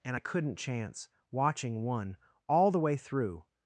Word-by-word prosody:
and 125 -1 -3
I 125 - -1
couldn't 155 -5 -2
chance 115 -6 -6 0.2
watching 130 -4 0
one 110 -6 -3 0.3
all 175 +7 +7
the 185 - +3
way 155 -3 +3
through! 115 - -4
130 Hz, 165 wpm, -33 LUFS, 115-150 Hz, 0.3 s, all